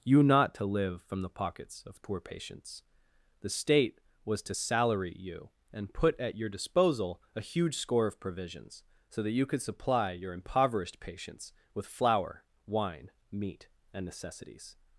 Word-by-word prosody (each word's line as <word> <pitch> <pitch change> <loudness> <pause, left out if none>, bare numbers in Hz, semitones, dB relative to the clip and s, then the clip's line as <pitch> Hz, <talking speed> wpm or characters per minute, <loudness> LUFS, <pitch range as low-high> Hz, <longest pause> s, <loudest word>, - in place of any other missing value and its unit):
You 140 +4 +9
not 140 0 +7
to 100 - -3
live 100 -3 -2
from 95 +3 -6
the 90 - -5
pockets - - -7
of - - -18
poor - - -5
patients; - - -12 0.6
the - - -6
State 145 -6 +4 0.3
was 105 -1 -1
to - - -6
salary 115 -7 +2
you 95 -2 -12 0.2
and 105 -1 -9
put 165 -5 +3
at 120 -4 -3
your 110 0 -4
disposal 100 - +2
a 110 - -4
huge 165 +5 0
score 115 -3 +2
of 100 - -8
provisions, 95 -2 -10 0.3
so 110 - -4
that 105 0 -2
you 130 +3 +3
could 140 -2 -2
supply 120 -8 0
your 90 0 -8
impoverished 105 0 +1
patients - - -12 0.2
with - - -6
flour, - - +1 0.2
wine, 100 -6 -3 0.2
meat 100 -4 -7 0.3
and 95 -1 -7
necessities. 90 - -12
105 Hz, 160 wpm, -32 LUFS, 95-125 Hz, 0.6 s, You